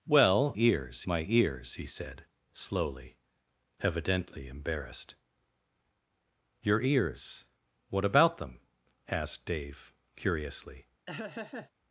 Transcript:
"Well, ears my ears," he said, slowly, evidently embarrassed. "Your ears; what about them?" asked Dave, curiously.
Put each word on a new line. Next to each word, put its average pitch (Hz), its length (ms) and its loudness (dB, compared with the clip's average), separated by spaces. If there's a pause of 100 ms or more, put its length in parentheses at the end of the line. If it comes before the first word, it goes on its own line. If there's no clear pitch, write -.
"Well, 131 500 6
ears 90 500 2
my 82 220 0
ears," 82 460 2
he 78 120 -8
said, 69 400 -12 (260)
slowly, 69 640 -4 (640)
evidently 85 680 -2
embarrassed. 71 680 -8 (1500)
"Your 104 180 4
ears; 117 680 -2 (440)
what 98 140 0
about 139 340 4
them?" 65 240 -10 (480)
asked 80 380 -6
Dave, 73 480 -8 (220)
curiously. 73 720 -6 (1040)